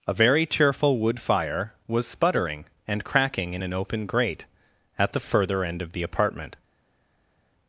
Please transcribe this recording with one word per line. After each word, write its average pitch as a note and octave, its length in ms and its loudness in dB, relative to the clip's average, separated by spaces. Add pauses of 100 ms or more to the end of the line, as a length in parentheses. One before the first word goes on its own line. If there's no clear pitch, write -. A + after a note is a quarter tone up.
A G2+ 60 0
very C3 340 4
cheerful C#3+ 500 2
wood A#2 240 0
fire F2 520 -2 (140)
was A#2 200 -2
sputtering F2 580 -2 (220)
and G#2 160 -4
cracking A2 500 0
in F#2 100 -4
an F2+ 120 -2
open G2+ 320 -2
grate G#2+ 400 -2 (520)
at G2+ 140 2
the C3 80 -2
further G2 420 2
end F2 200 -4
of E2+ 100 -8
the E2+ 100 -4
apartment. E2+ 540 -2 (1120)